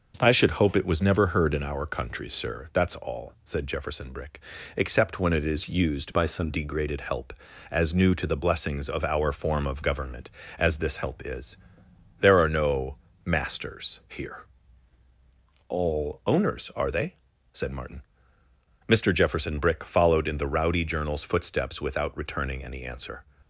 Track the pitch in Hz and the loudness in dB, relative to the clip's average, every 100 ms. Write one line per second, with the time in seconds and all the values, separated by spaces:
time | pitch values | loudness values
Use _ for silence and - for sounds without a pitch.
0 | _ - 120 123 113 - 101 101 - 78 | _ 4 6 6 4 6 4 4 2 2
1 | 98 98 95 92 80 73 71 71 73 - | 4 4 4 4 2 0 -4 -6 -6 -6
2 | 58 - 60 - 60 57 69 90 87 - | -6 -8 -4 -4 -4 -8 -4 0 0 -2
3 | 64 58 58 - - 80 69 67 - - | -6 -8 -10 -16 -6 -4 -4 -6 -6 -8
4 | 64 64 67 - - - - - - - | -10 -12 -14 -16 -16 -14 -10 -4 2 4
5 | 110 - 90 80 76 76 - 90 82 69 | 2 2 2 2 2 -2 0 2 2 0
6 | - 87 82 - 82 78 76 78 73 71 | 0 0 0 0 -4 -4 -4 -4 -4 -6
7 | - 64 - - - - - 80 80 87 | -4 -6 -6 -18 -18 -20 -4 0 2 4
8 | 92 90 76 76 85 82 80 71 71 80 | 4 4 0 0 2 2 0 -4 -4 -4
9 | 76 76 76 76 82 76 69 67 71 71 | -2 0 0 -2 -2 0 -2 -2 -2 -2
10 | 65 60 - - - - 85 76 78 - | -6 -10 -16 -18 -18 -2 0 0 -2 -2
11 | 67 67 69 64 - - - - - - | -6 -6 -10 -8 -8 -12 -16 -20 -20 -20
12 | - - 98 95 80 78 73 69 65 - | -20 4 8 8 6 4 2 0 -4 -10
13 | _ _ - 78 65 - - - - - | _ _ -2 -2 0 -4 -6 -10 -10 -10
14 | _ - 65 - - _ _ - _ _ | _ -12 -10 -12 -20 _ _ -20 _ _
15 | _ _ _ _ _ _ _ 90 87 78 | _ _ _ _ _ _ _ 0 0 0
16 | 73 - - 160 202 - - - 69 76 | -4 -6 0 2 2 -2 -6 -2 -2 -2
17 | 160 _ _ _ _ - 67 65 62 69 | -4 _ _ _ _ -6 -6 -6 -10 -14
18 | - _ _ _ _ _ _ _ - 113 | -18 _ _ _ _ _ _ _ 0 2
19 | - 85 85 82 80 76 82 80 - 90 | 4 4 2 2 -2 0 0 -2 0 4
20 | 85 80 78 73 71 78 82 85 80 80 | 6 4 0 -4 -2 0 0 0 -2 -4
21 | 76 73 - 87 - 73 65 - 71 76 | -4 -4 -2 -2 -2 -4 -4 -6 -4 -4
22 | 73 76 76 - 67 67 64 65 64 62 | -4 -6 -8 -6 -6 -6 -10 -10 -10 -8
23 | - - _ _ | -10 -10 _ _